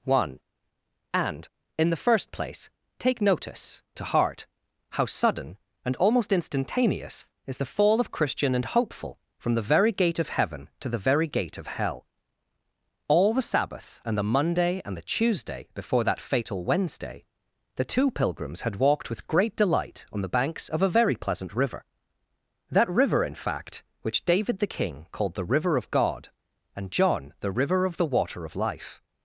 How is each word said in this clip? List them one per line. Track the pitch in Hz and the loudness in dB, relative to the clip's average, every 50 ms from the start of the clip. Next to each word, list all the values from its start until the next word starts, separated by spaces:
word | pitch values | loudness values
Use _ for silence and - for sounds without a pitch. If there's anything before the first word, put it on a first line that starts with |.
| _ | _
One, | 131 135 127 95 73 65 - _ _ _ _ _ _ _ _ _ _ _ _ _ _ - | 4 4 4 4 2 -4 -12 _ _ _ _ _ _ _ _ _ _ _ _ _ _ -2
And, | 185 160 101 78 73 82 - _ _ _ _ _ | 0 0 0 -4 -6 -12 -16 _ _ _ _ _
in | - 160 170 | 0 2 2
the | 170 - | 0 2
first | - 247 233 196 - _ | 4 4 4 4 2 _
place, | - - 80 67 - - - - _ _ _ _ _ | -6 -6 -6 -4 -4 -6 -8 -8 _ _ _ _ _
take | _ - 254 254 - | _ 0 0 0 2
notice, | 208 202 - - - - - - - - - - _ _ | 2 2 2 2 -2 -8 -6 -4 -4 -4 -6 -10 _ _
to | _ - | _ -10
heart, | 98 - - 156 120 80 - - - _ _ _ _ _ _ _ _ _ | -6 0 2 2 2 2 -2 -8 -16 _ _ _ _ _ _ _ _ _
how | - - 135 | -2 -2 -2
sudden, | 117 - - - 226 117 85 67 73 92 _ _ _ _ _ _ | 0 0 2 2 2 2 0 -8 -10 -12 _ _ _ _ _ _
and | 127 127 | -4 0
almost | - 175 208 240 247 220 - | 2 2 4 4 2 2 2
instantaneous, | 196 175 - - - 135 135 - - 247 254 196 107 73 65 - - - - _ _ _ _ | 0 0 0 -2 -2 -4 -4 -2 0 2 2 2 0 -2 -6 -8 -8 -10 -10 _ _ _ _
is | - 123 - | -10 -6 -6
the | 135 - | -6 -4
fall | - - 208 208 220 226 | 2 4 4 4 4 2
of | 233 - | 0 -4
Christian | - - 151 135 - - 147 131 | 0 0 0 0 0 0 0 2
and | 127 123 127 | 2 0 0
Hopeful | - - 233 240 - - - - - - _ _ _ _ _ | 2 0 0 0 0 -6 -10 -10 -10 -10 _ _ _ _ _
from | - 120 117 | 0 0 0
the | 117 | 2
very | 104 107 147 170 208 233 | 2 4 4 4 4 2
gate | 196 - 185 170 170 - | 2 2 0 2 2 0
of | 156 - | -4 -2
heaven | - - 113 78 73 71 71 - _ _ | 0 0 0 0 -2 -12 -12 -16 _ _
to | - 123 | -4 -4
the | 110 104 | -4 0
very | 95 131 139 156 165 147 | 2 2 4 4 2 0
gate | - 120 92 76 - | -2 -2 -2 -2 -8
of | - 78 - | -10 -10 -10
hell. | - - 107 92 69 64 _ _ _ _ _ _ _ _ _ _ _ _ _ _ _ _ _ _ _ _ _ | -4 -2 -2 -2 -2 -6 _ _ _ _ _ _ _ _ _ _ _ _ _ _ _ _ _ _ _ _ _
All | - 147 170 190 214 | 2 4 4 6 4
the | 226 262 | 4 2
Sabbath | 240 - - 147 95 78 - - - - - - _ | 0 2 0 0 0 -2 -6 -14 -14 -16 -20 -8 _
and | 113 107 104 | -2 0 0
the | 101 | 0
Monday | 104 117 135 151 170 170 170 175 175 180 190 - | 2 2 2 2 2 2 2 2 0 0 -4 -6
and | 101 95 | -6 -8
the | 82 | -8
Tuesday | - - - - 226 240 214 147 - - 69 64 - _ | -6 -6 -2 0 2 2 2 0 -4 -6 -8 -10 -12 _
before | _ 101 92 - 127 123 | _ -12 -4 0 0 2
that | 110 107 95 - | 2 2 0 -2
fatal | - - 139 123 113 - 104 92 90 | -2 -2 -2 -2 0 -2 -6 -4 0
Wednesday, | 104 143 185 196 165 - - - 64 62 69 _ _ _ _ _ _ _ _ _ _ _ | 0 0 0 0 -2 -4 -6 -6 -8 -10 -12 _ _ _ _ _ _ _ _ _ _ _
the | - - | -4 -2
two | - - 247 277 269 | 0 2 2 2 2
pilgrims | - - 131 95 82 - 80 69 78 - | 2 0 0 0 0 -2 -6 -6 -6 -4
had | - 113 101 | -4 -4 -2
walked | 98 127 143 147 - - - | 2 2 2 2 0 -2 -8
with | 117 - - - | -10 -10 -6 0
great | 151 165 208 226 _ | 2 2 2 0 _
delight | - 214 185 156 104 71 65 - - - _ | 0 2 2 2 0 0 -4 -12 -16 -14 _
on | - 104 | -4 -4
the | 98 92 - | -4 0 0
banks | 120 131 151 160 - - - | 0 0 0 -2 -4 -4 -4
of | - 160 | 0 0
a | 185 190 | 0 2
very | 165 226 240 190 123 | 4 4 4 4 0
pleasant | - - 104 90 - 95 85 95 | 0 -2 -2 -2 -2 -4 -4 -2
river; | 113 135 127 - - - _ _ _ _ _ _ _ _ _ _ _ _ _ _ _ _ _ | -2 -2 -2 -2 -12 -14 _ _ _ _ _ _ _ _ _ _ _ _ _ _ _ _ _
that | 135 185 233 - | 2 2 2 2
river, | 175 208 277 226 156 117 | 2 2 2 4 4 2
in | 90 71 - | 2 0 -4
fact, | - - - 78 73 - - - - _ _ _ _ | -6 -6 -4 -4 -4 -8 -10 -12 -12 _ _ _ _
which | _ 113 - - _ | _ -2 -2 0 _
David | - 175 196 208 - 202 - | 2 2 2 2 0 0 -2
the | 208 | -2
King | - - - 113 85 69 69 78 _ | -4 -2 -4 -2 -2 -4 -8 -14 _
called | - - 107 95 - | -4 -2 -2 -2 0
the | - 90 | -4 0
river | 85 123 151 156 185 160 | 0 0 2 2 2 0
of | 127 - _ | 0 -2 _
God, | - 139 117 90 69 60 - - _ _ _ _ _ _ _ _ _ | 0 2 2 2 0 -4 -12 -20 _ _ _ _ _ _ _ _ _
and | 104 98 92 | -8 -6 -4
John, | - - 190 185 127 80 69 69 - _ | 0 2 2 2 2 0 -4 -10 -12 _
the | - 101 | -4 -2
river | 95 113 139 143 180 185 185 | 0 0 0 2 2 0 0
of | 185 170 - | -2 0 0
the | 175 | 0
water | 143 127 110 87 - - 90 82 | 2 2 2 2 0 -4 -8 -8
of | 80 - | -6 -2
life. | 92 107 110 82 73 - - - - _ _ _ _ | -2 -2 -2 -2 -6 -12 -16 -16 -20 _ _ _ _